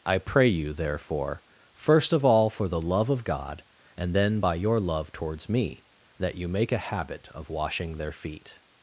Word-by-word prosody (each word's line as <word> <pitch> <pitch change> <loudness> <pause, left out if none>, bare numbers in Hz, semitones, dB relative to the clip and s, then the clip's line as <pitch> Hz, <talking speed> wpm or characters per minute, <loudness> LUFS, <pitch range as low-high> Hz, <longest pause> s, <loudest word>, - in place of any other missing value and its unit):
I 95 - +3
pray 125 +7 +5
you, 80 -9 0
therefore, 75 -2 -4 0.3
first 155 +2 +4
of 150 -4 +3
all 110 -3 +7
for 110 -2 -3
the 85 -2 -2
love 95 +8 +1
of 135 -4 0
God, 75 -6 -5 0.3
and 90 +1 -4
then 105 +2 +3
by 90 -4 +2
your 110 +7 +2
love 80 -5 -2
towards 80 0 -7
me, 110 - -1 0.4
that - - -2
you 90 -1 -6
make 105 +6 0
a - - +2
habit - - -6
of - - -13
washing 80 +1 -4
their 75 0 -6
feet." 80 -1 -12
90 Hz, 190 wpm, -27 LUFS, 80-110 Hz, 0.4 s, all